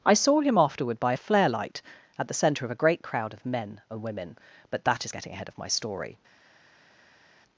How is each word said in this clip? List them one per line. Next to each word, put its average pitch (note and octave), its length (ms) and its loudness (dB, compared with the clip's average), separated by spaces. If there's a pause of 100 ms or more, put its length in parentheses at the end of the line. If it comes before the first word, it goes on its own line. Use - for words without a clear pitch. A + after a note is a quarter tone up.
I G#3 120 8
saw D4 260 4
him C#4 160 2
afterward C#3 420 2
by B2 140 0
a B2+ 60 0
flare G3 320 2
light - 320 -6 (380)
at C3+ 80 -4
the - 60 -8
centre D3 300 0
of A2+ 60 -6
a B2 60 -6
great E3 260 2
crowd A2+ 320 -6
of - 100 -20
men A2 360 -6 (100)
and A2 120 -10
women G2+ 360 -8 (320)
but - 140 -6
that A#2+ 200 0
is - 80 -10
getting - 220 -12
ahead - 160 -12
of - 100 -18
my - 100 -10
story. F#2 500 -6 (1400)